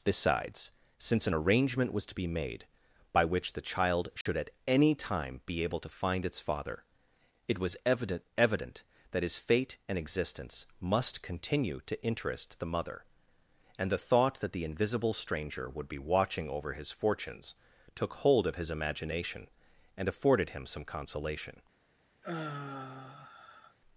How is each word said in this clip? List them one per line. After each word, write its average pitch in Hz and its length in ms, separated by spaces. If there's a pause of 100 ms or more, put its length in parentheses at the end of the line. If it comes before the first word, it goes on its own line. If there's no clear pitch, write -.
Besides, - 680 (260)
since - 300
an 90 80
arrangement 123 580
was 101 140
to - 100
be 90 120
made 73 380 (460)
by 85 140
which 87 280
the 85 80
child 90 540
should - 220
at 76 140 (160)
any 143 280
time 69 500
be 82 180
able 82 180
to 82 80
find 92 360
its - 140
father, 73 460 (640)
it 101 100
was 92 260
evident 120 380 (140)
evident 104 460 (280)
that 90 120
his 87 160
fate 127 380 (120)
and 98 80
existence - 680 (120)
must 104 420
continue 90 640
to - 180
interest - 580
the 92 40
mother, 85 400 (720)
and 95 140
the 98 60
thought 127 420
that - 140
the 87 100
invisible 107 500
stranger 76 560
would 71 200
be 71 100
watching 85 500
over 73 240
his 73 180
fortunes 82 640 (400)
took - 200
hold 123 320
of 78 80
his 80 160
imagination 78 760 (480)
and 95 100
afforded 98 440
him 69 140
some 76 200
consolation. 76 760 (2250)